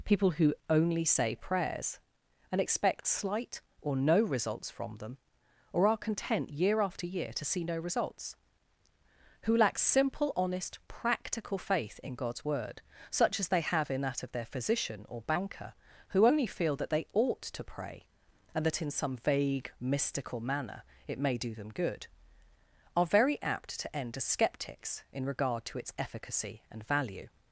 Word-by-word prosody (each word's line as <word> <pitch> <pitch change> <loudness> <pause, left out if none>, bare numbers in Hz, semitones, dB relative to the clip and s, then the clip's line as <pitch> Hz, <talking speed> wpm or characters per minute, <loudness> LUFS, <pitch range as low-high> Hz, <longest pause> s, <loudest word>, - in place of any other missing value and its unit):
People 200 -3 +5
who 150 -2 +4 0.2
only 165 +1 +4
say 115 -7 +5
prayers, 185 -1 -2 0.5
and - - +1
expect - - +2
slight, 210 +4 0 0.2
or 145 -2 -1
no 155 +7 +5
results 120 - 0
from 110 -2 -8
them, 110 +5 -10 0.5
or 180 +4 +5
are 220 +1 +4
content 220 +1 -2
year 190 +9 +3
after 190 -3 -2
year 175 -1 -4
to 150 - -2
see 180 +4 +1
no 165 0 -2
results 175 +2 -3 1.1
who 225 +1 +4
lack 220 -3 +5
simple, 275 +2 +4
honest, 185 0 -1
practical 230 -3 -2
faith 180 - -1
in 130 - -7
God's 120 +2 -5
word, 145 -7 -3 0.3
such - - +3
as 195 - +1
they 180 -1 +3
have 155 -1 +1
in 135 0 -1
that 135 -2 -2
of - - -9
their 120 -2 -3
physician 125 - -1
or 120 -2 -9
banker 175 - -3 0.4
who 200 +3 +7
only 255 0 +6
feel 165 -5 0
that 140 - -4
they 155 0 +1
ought 230 +5 +2
to - - -7
pray, - - -11 0.5
and 155 0 -1
that 160 +1 +1
in 150 - -2
some 145 -3 -1
vague, 140 -2 +1
mystical 130 -1 -1
manner 135 -2 -4 0.2
it - - -6
may 135 -4 +1
do 115 -1 -4
them 105 -1 -11
good, 110 - -3 0.9
are 175 0 +5
very 230 - +5
apt - - -3
to - - -5
end 130 -3 -4
as 135 - -1
sceptics - - -1
in 135 -1 -5
regard 130 -4 -1
to - - -6
its - - -7
efficacy - - -4
and 110 -1 -11
value. 130 -6 -1
155 Hz, 170 wpm, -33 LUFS, 130-195 Hz, 1.1 s, who